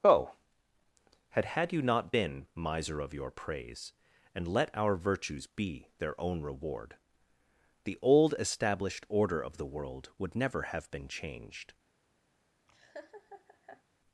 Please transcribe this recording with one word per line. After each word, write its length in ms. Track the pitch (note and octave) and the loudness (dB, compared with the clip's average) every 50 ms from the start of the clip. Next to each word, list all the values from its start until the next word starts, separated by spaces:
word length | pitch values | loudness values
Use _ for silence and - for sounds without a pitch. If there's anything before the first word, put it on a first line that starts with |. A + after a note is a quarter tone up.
| - | 10
Oh! 300 | G#3 D3 D2+ B1+ - - _ _ _ _ _ _ _ _ _ _ _ _ _ _ _ _ _ _ _ | 10 8 8 6 -2 -12 _ _ _ _ _ _ _ _ _ _ _ _ _ _ _ _ _ _ _
had 160 | - A#2 G2+ | -2 0 0
had 260 | - - D#3 E3+ F3 | 0 -2 -2 -2 0
you 80 | F3+ D#3+ | 0 0
not 320 | C3+ B2 A#2 A#2 G#2 E2+ | 2 4 2 2 2 2
been 380 | - A#2 G2 D#2 C2+ C#2 C#2+ _ _ | 0 0 0 0 -4 -8 -12 _ _
miser 460 | E2+ E2+ D#2 D#2 D#2+ D#2 D#2 D#2 D2 | -4 -2 -2 0 -2 -2 -4 -4 -4
of 120 | C#2+ C2+ B1+ | -4 -6 -6
your 180 | C#2 C2+ C2 | -8 -8 -8
praise 600 | - - - - D#2 C#2 A#1+ A#1+ A#1 - - - _ _ _ _ _ _ _ _ _ | -8 -8 -8 -6 -6 -6 -8 -10 -12 -14 -14 -16 _ _ _ _ _ _ _ _ _
And 140 | F#2+ F2 | -6 -4
let 240 | E2+ F#2 A#2 D3+ - - | 0 0 0 0 0 -2
our 220 | G#2+ G#2+ G#2 G2+ | 0 2 2 2
virtues 520 | F2 E2 G2 G2 - - - D#2 C#2 C2+ | 2 2 0 0 0 -2 -8 -8 -8 -10
be 420 | - _ - G#2 F#2 D2+ - - _ _ _ | -10 _ -4 -4 -2 -4 -8 -12 _ _ _
their 200 | E2 D#2 - - | -4 -4 -4 -2
own 200 | E2+ F2+ F2+ E2 | -2 -2 -2 -2
reward, 540 | D2 D2 C2+ C2+ D2+ D#2 C2+ G#1+ A1+ - - _ _ _ _ _ _ _ _ _ _ _ _ _ _ _ _ _ _ | -4 -6 -8 -6 -6 -6 -6 -6 -8 -12 -18 _ _ _ _ _ _ _ _ _ _ _ _ _ _ _ _ _ _
The 160 | G#2 F#2+ - | -8 -8 0
old 320 | - B2+ C#3 D3+ D#3 D#3 - - | 6 8 8 8 8 6 2 -2
established 680 | G#2 - - - A#2 G#2+ G2+ F#2 G2 F#2+ - - - _ | -2 -4 -2 0 0 0 0 0 -2 -4 -4 -6 -8 _
order 320 | G#2+ G2+ G#2+ F#2+ F2 D#2 | 2 2 4 4 2 -2
of 160 | A#1+ B1+ - | -2 -4 -6
the 100 | - D2+ | -8 -8
world 440 | C#2 C#2 D2 C#2+ C2 B1+ C2+ - - _ | -6 -6 -8 -8 -8 -10 -12 -14 -18 _
Would 200 | - F#2+ F2+ - | -8 -8 -4 -2
never 260 | A2+ C3 B2+ - E2 D2 | -2 -2 0 -2 -4 -4
have 260 | - - D#2+ - - | -4 -6 -8 -8 -8
been 180 | - C#2 C#2 C#2 | -10 -10 -10 -10
changed. 640 | - - - D#2+ B1+ A#1+ A1+ - - - - - - _ _ _ _ _ _ _ _ _ _ _ _ _ _ _ _ _ _ _ _ _ - - _ D4+ D#4+ _ - G#4 _ _ G4+ G4 _ - - _ _ - - _ _ _ _ _ _ _ | -10 -10 -8 -10 -10 -12 -14 -14 -16 -16 -16 -18 -20 _ _ _ _ _ _ _ _ _ _ _ _ _ _ _ _ _ _ _ _ _ -20 -18 _ -18 -18 _ -20 -20 _ _ -20 -20 _ -20 -20 _ _ -20 -20 _ _ _ _ _ _ _